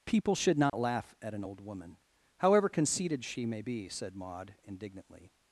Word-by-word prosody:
"People 210 -3 +2
should 180 -3 +3
not 140 -4 +3
laugh 120 -3 -2
at 110 -1 -9
an 100 -1 -7
old 100 +1 -11
woman, 95 -4 -14 0.4
however 200 +2 +6
conceited 155 -3 0
she 120 +1 -5
may 110 -2 -5
be," 110 -3 -7
said 95 - -8
Maud, 95 +1 -12
indignantly. 95 -1 -16
110 Hz, 175 wpm, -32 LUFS, 100-150 Hz, 0.4 s, however